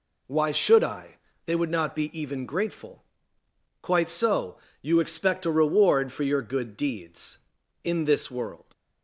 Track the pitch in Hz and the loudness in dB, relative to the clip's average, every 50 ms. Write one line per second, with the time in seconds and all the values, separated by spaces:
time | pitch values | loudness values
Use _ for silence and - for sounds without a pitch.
0 | _ _ _ _ _ - 135 151 151 156 143 - - - 226 220 170 123 107 92 | _ _ _ _ _ -4 -2 0 0 0 0 0 4 6 4 4 4 0 -4 -10
1 | 87 87 - _ _ _ _ _ _ - 170 170 170 160 165 165 156 143 - 156 | -12 -18 -20 _ _ _ _ _ _ -4 -2 -2 0 -2 0 -2 -2 -2 -2 -4
2 | 151 151 - 160 151 127 139 131 127 - 143 180 220 196 - - - 95 95 - | -6 -4 -4 -8 -6 -6 -6 -6 -6 -4 -4 -4 -4 -4 -6 -12 -16 -16 -16 -20
3 | _ _ _ _ _ _ _ _ _ _ _ _ _ _ _ _ - - 180 175 | _ _ _ _ _ _ _ _ _ _ _ _ _ _ _ _ -4 0 0 2
4 | 170 170 - - 226 226 196 143 107 - - _ _ _ _ _ - 147 165 165 | 2 2 2 2 2 2 0 0 -2 -4 -12 _ _ _ _ _ -2 2 2 2
5 | 160 - - - - 190 180 - - 170 156 160 156 147 165 214 202 185 151 135 | 2 2 -2 0 0 0 0 0 -2 0 2 2 2 4 4 4 4 6 4 2
6 | 135 131 - - 147 139 143 139 120 101 139 131 123 110 104 - 147 143 120 98 | 0 -4 -4 -4 -2 0 0 -2 -2 -2 -4 -4 -4 -6 -6 -4 -4 -4 -4 -6
7 | 85 - - - - - - _ _ _ _ _ _ _ _ _ - - 175 170 | -12 -14 -10 -8 -8 -8 -8 _ _ _ _ _ _ _ _ _ -4 -2 -2 0
8 | 156 143 147 - - - 127 123 117 101 85 - - _ _ _ _ _ _ _ | 2 2 2 2 2 -2 -4 -6 -6 -6 -8 -14 -20 _ _ _ _ _ _ _